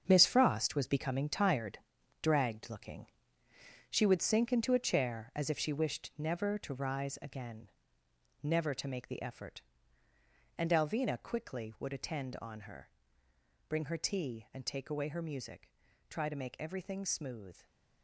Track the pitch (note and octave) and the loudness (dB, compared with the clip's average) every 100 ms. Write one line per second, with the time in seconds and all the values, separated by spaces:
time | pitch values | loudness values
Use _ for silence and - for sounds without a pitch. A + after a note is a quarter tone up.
0 | - F#3 - B3 A#3+ A2 - D3 C3 - | 6 8 8 8 6 4 -2 -2 0 0
1 | - B2+ C#3+ - G3+ C3 A2 - _ _ | 0 -2 -2 2 2 2 -2 -10 _ _
2 | _ _ D#3 D3+ B2 A2 - A#2 - D#2+ | _ _ 2 4 2 -2 -10 -10 -8 -12
3 | - _ _ _ _ - - - _ - | -14 _ _ _ _ -20 -20 -20 _ 2
4 | G#3 F#3 - A3 A#3 A#3+ A3+ B3 - D#3 | 6 6 4 2 4 2 4 2 4 2
5 | B2+ A#2 A2+ - D3 D3 - C#3+ D#3 - | 2 -2 -6 -4 -2 0 0 0 0 -2
6 | - - D#3 E3+ G3+ G#3 - B2+ C3+ C3+ | -10 -4 -2 0 0 -2 -4 -4 -2 -2
7 | C#3 - C#3 C3+ A#2+ A2 G2 _ _ _ | -2 -4 -8 -8 -8 -10 -14 _ _ _
8 | _ _ _ _ D3 E3 D#3 C3+ C#3 B2+ | _ _ _ _ 2 2 2 -2 -4 -6
9 | - - B2 - G2 - _ _ _ _ | -6 -6 -6 -6 -12 -12 _ _ _ _
10 | _ _ _ _ _ - E3 E3 D3+ A3+ | _ _ _ _ _ -4 4 4 4 2
11 | A#3 B2 - A#3 - C3 A2 - C3+ C3+ | 0 -2 -2 -4 -4 -6 -6 -6 -6 -4
12 | - D#3 C3 - A2+ A2 G2+ D2 - _ | -4 -4 -4 -8 -10 -10 -10 -14 -16 _
13 | _ _ _ _ _ _ _ D#3 D3 E3 | _ _ _ _ _ _ _ -2 -2 -4
14 | - G3+ C#3+ A2+ G#2+ C3+ - C#3 - D3+ | -2 -2 -2 -4 -10 -8 -6 -6 -4 -2
15 | D3 E3 E3 C#3 - F2+ _ _ _ _ | -2 -2 -4 -6 -8 -14 _ _ _ _
16 | _ E3+ D3+ C#3+ B2+ - D#3 F#3 F3 G3 | _ -2 -2 -2 -6 -6 -6 -6 -6 -6
17 | G3 - C#3+ A#2+ F#2+ - _ _ _ _ | -4 -4 -4 -6 -10 -14 _ _ _ _